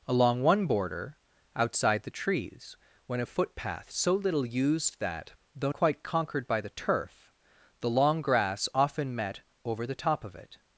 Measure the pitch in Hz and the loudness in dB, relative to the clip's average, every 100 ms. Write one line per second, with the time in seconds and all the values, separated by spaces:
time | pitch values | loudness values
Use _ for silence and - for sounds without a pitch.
0 | - 127 123 123 139 202 180 107 90 87 | 2 4 4 4 4 4 2 0 0 -6
1 | 117 - _ _ _ - 117 - 117 107 | -10 -14 _ _ _ -2 -2 2 0 0
2 | - - - 175 90 - - - _ _ | -4 -6 -2 -2 -4 -12 -20 -20 _ _
3 | - 123 123 - 185 - 104 87 - - | -6 -4 -2 -2 -2 -4 -6 -6 -8 -2
4 | 175 196 190 156 120 123 139 160 - - | 0 0 0 0 0 0 2 2 -2 -2
5 | 95 82 - - _ 131 139 143 165 147 | -6 -6 -10 -20 _ -6 -4 0 0 0
6 | - 165 160 139 123 110 104 - - 127 | -4 -2 -2 -4 -2 -2 -2 -6 0 0
7 | 71 - _ _ _ _ _ _ 120 120 | -2 -14 _ _ _ _ _ _ 0 4
8 | 143 160 143 120 98 101 - 131 143 - | 4 4 2 2 2 -2 -2 2 2 0
9 | 135 120 101 - _ _ 120 110 120 135 | -4 -4 -4 -6 _ _ -6 -4 -4 -2
10 | 165 151 104 - - - _ | 0 -2 -4 -14 -18 -20 _